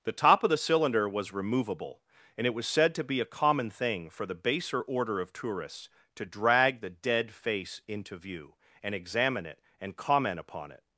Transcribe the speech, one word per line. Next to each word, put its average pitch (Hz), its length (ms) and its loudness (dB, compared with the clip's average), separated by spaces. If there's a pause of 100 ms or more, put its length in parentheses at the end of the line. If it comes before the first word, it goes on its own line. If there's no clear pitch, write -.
The 113 80 -2
top 165 320 6
of 214 60 2
the 156 80 4
cylinder 139 500 2
was 98 240 -2
removable; 98 680 -4 (360)
and 117 100 -2
it 117 80 0
was 117 120 -6
said 160 280 4
to 160 80 -4
be 135 160 -2
a 113 60 0
common 147 440 2
thing 101 400 -2
for - 160 -8
the 92 80 -8
baser 123 480 -2
order 117 380 -2
of 90 120 -6
tourists 92 580 -8 (260)
to 107 100 -8
drag 117 560 4
the 104 100 -8
dead 113 420 -2
face 101 560 -4
into 104 280 -8
view 85 400 -12 (260)
and 104 140 -6
examine 101 500 -2
it 78 160 -14 (200)
and 98 160 -10
comment 123 420 2
upon 76 320 -12
it. - 120 -20 (140)